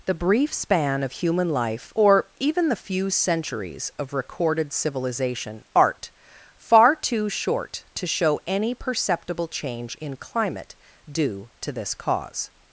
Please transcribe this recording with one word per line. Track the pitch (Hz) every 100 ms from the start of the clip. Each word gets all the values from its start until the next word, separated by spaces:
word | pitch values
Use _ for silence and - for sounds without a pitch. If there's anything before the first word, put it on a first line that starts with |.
The | -
brief | 165 175 226 294
span | - - 180 143 135
of | 135
human | - 165 175 180
life, | 139 117 113 -
or | - 208 196 - _
even | 277 320 330
the | 240
few | - 185 196
centuries | - - 165 156 113 92 69 - -
of | 139
recorded | 143 - - 165 156 147
civilization | - 156 139 127 123 127 120 110 107 -
art | 175 123 - - _ - - -
far | _ - 226 240 311
too | - 226 214
short | - - 127 - - -
to | -
show | 135 - 160 151
any | - 196 220
perceptible | 247 - 240 - 175 - 170 170
change | - 135 120 120 -
in | 151 135
climate | - 233 208 104 - - - - -
due | 147 139 98 110 _
to | -
this | 123 101
cause. | - - 110 - - - _ _